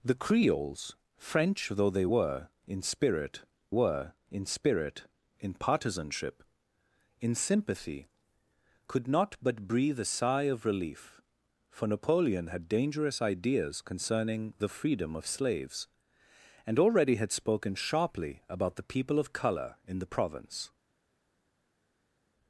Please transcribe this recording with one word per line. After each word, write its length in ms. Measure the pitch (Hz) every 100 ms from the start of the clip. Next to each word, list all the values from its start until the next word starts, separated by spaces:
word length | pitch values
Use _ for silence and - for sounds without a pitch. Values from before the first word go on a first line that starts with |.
The 120 | 123
Creoles, 800 | 127 - 226 160 73 71 71 - - _
French 540 | _ - 160 170 196 -
though 220 | 101 101
they 160 | 95
were 460 | 90 117 78 67 80 _ -
in 140 | 98
spirit 600 | - - 139 82 71 - - _ _
were 440 | 107 110 71 76 _ _
in 140 | 101 98
spirit, 580 | - 147 98 76 - - _ _ _
in 140 | 101
partisanship, 920 | 90 - 151 117 90 76 - 67 _ _ _ _ _ _ _ _ _
in 160 | 117
sympathy, 720 | 117 - 208 208 95 - 71 67 _ _ _ _ _ _ _ -
could 220 | 135 120
not 280 | 151 202 -
but 240 | 123 117 95
breathe 320 | 117 143 131
a 60 |
sigh 380 | 98 - 120 135
of 220 | 143 120
relief, 560 | 110 101 82 69 - - _ _ _ _ _
for 200 | - 110
Napoleon 580 | 104 - 170 156 92 85
had 220 | 87 82
dangerous 520 | 107 143 147 151 -
ideas 600 | 110 92 110 131 76 -
concerning 720 | - 90 - 110 110 110 110 -
the 100 | 104
freedom 480 | - 156 120 80 80
of 100 | -
slaves, 640 | - 131 87 67 - - _ _ _ _ - - -
and 140 | - 110
already 380 | 196 220 135 110
had 160 | 107
spoken 420 | - - 107 107
sharply 680 | 95 - 156 170 - 78 69 -
about 280 | 90 92 -
the 120 | -
people 300 | 127 131 147
of 140 | 139
color 420 | - 123 85 62 -
in 140 | - 92
the 80 | 92
province. 640 | - 92 71 - - - _ _ _ _ _ _ _ _ _ _ _ _ _ _ _ _ _